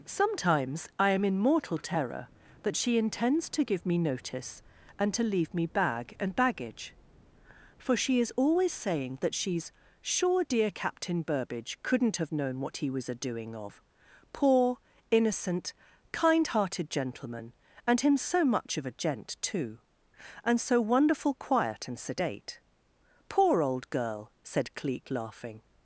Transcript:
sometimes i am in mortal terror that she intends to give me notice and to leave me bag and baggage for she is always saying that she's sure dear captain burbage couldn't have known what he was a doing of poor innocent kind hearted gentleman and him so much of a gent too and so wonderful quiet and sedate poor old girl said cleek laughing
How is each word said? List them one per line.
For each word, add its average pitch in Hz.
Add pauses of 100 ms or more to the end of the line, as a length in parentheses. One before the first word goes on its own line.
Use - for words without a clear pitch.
sometimes 165
i 196
am 196
in 196
mortal 277
terror 131 (360)
that -
she 240
intends 233
to -
give 196
me 175
notice 131 (340)
and 208
to 240
leave 196
me 170
bag 127
and 196
baggage 214 (800)
for -
she 254
is 233
always 330
saying 135
that 160
she's 175 (300)
sure 359
dear 220
captain -
burbage 127
couldn't 226
have 160
known 135
what 143
he 143
was 131
a 123
doing 113
of 104 (500)
poor 254 (340)
innocent 214 (360)
kind 320
hearted 185
gentleman 120 (320)
and 240
him 285
so 349
much 233
of 135
a 123
gent 123
too 117 (640)
and 240
so 240
wonderful 277
quiet 131
and 120
sedate - (680)
poor 339
old 131
girl 110 (120)
said -
cleek 131
laughing 113 (240)